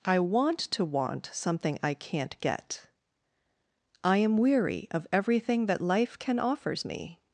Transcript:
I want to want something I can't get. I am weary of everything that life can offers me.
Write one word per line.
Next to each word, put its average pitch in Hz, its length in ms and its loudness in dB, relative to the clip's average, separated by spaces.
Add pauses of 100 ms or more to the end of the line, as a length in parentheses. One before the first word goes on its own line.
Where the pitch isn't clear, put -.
I 185 160 2
want 240 400 2
to - 240 -4
want 139 480 -2
something 165 520 -2
I 147 100 0
can't - 460 -6
get. - 480 -4 (1160)
I 190 140 4
am 220 220 4
weary 240 540 2
of 165 200 -2
everything 233 540 0
that 196 160 0
life 190 360 0
can 240 220 -2
offers 247 460 -2
me. 85 340 -10 (140)